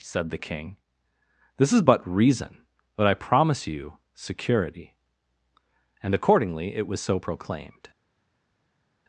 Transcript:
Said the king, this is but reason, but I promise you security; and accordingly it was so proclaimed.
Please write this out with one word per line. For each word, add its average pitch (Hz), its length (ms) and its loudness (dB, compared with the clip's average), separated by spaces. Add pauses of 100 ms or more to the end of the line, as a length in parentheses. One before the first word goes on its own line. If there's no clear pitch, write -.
Said 82 280 -4
the 80 60 -6
king, 82 400 -10 (800)
this 139 140 2
is 233 120 4
but 123 260 4
reason, 107 560 2 (320)
but 107 100 2
I 101 80 4
promise 139 540 0
you 76 300 -10 (160)
security; 87 800 -4 (1080)
and 98 140 0
accordingly 95 580 0
it 107 140 -4
was 95 140 -6
so 95 180 -2
proclaimed. 78 680 -10 (1200)